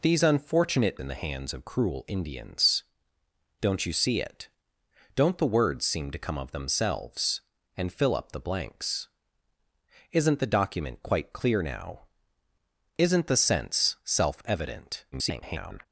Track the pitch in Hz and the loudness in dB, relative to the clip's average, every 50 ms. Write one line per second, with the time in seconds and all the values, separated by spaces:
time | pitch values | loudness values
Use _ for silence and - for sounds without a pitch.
0 | - 165 170 156 170 156 147 139 - - - 165 170 170 - 135 117 95 - - | 4 4 4 6 6 6 4 4 2 2 2 2 4 4 4 4 4 4 2 -2
1 | 67 67 67 65 - 78 69 67 67 65 - 65 - - - 127 120 92 71 65 | -8 -6 -6 -6 -4 -4 -4 -4 -6 -8 -8 -10 -12 -4 0 0 0 0 0 -4
2 | - - 104 95 85 76 67 62 55 50 50 - - - - - - _ _ _ | -6 -4 -4 -4 -4 -4 -6 -10 -12 -12 -4 0 2 2 2 0 -6 _ _ _
3 | _ _ _ _ _ _ _ _ _ _ _ _ - 101 95 92 - 85 82 - | _ _ _ _ _ _ _ _ _ _ _ _ 0 0 0 0 -2 -4 -2 0
4 | - 131 120 87 - - - _ - _ _ _ _ _ _ _ _ _ _ _ | 0 0 0 0 -2 -6 -10 _ -18 _ _ _ _ _ _ _ _ _ _ _
5 | _ _ _ - 139 170 185 - 170 123 101 117 117 87 69 62 - - - 82 | _ _ _ 4 4 4 4 2 0 2 4 4 4 4 2 0 -4 -4 -2 -2
6 | 71 69 71 76 - - 78 69 67 - - 71 69 65 - - 113 104 71 50 | -4 -4 -6 -6 -6 -4 -4 -4 -6 -6 -6 -6 -4 -4 -2 0 0 0 0 -2
7 | - - _ - - - - - _ _ _ _ _ _ _ - 92 90 - - | -6 -10 _ -4 -2 -2 -2 -4 _ _ _ _ _ _ _ -4 -4 -4 0 2
8 | 143 131 92 58 - _ - 65 - 85 92 95 71 - - _ - - - - | 2 2 2 0 -4 _ -12 -8 -6 -4 -4 -4 -4 -8 -10 _ -8 -6 -6 -6
9 | - _ _ _ _ _ _ _ _ _ _ _ _ _ _ _ _ _ _ - | -8 _ _ _ _ _ _ _ _ _ _ _ _ _ _ _ _ _ _ -20
10 | _ _ - 165 147 156 147 - 135 110 104 101 98 - - 90 78 65 58 - | _ _ 0 2 4 4 2 2 0 2 4 2 2 2 -2 -6 -6 -6 -8 -10
11 | - - 101 85 73 _ - - - 123 113 101 85 71 60 50 87 87 85 - | -2 0 0 0 0 _ -8 0 2 2 2 2 0 -2 -4 -6 -10 -12 -14 -16
12 | - _ _ _ _ _ _ _ _ _ _ _ _ _ _ _ _ _ _ - | -20 _ _ _ _ _ _ _ _ _ _ _ _ _ _ _ _ _ _ 0
13 | 170 175 180 175 165 - 131 117 - - 110 76 55 - - - - - - _ | 2 4 4 2 4 4 2 2 4 2 2 0 0 -2 -2 0 0 0 0 _
14 | _ - - - 90 73 71 - - - 107 85 78 64 60 101 - - - - | _ -4 0 2 2 0 0 -4 -4 -4 -2 -2 -2 -6 -8 -12 -12 -14 -14 -14
15 | - _ - - - - 80 - - - - - 90 85 - - - _ | -14 _ -8 -6 -4 -4 -6 -8 -8 -8 -8 -8 -8 -10 -14 -16 -16 _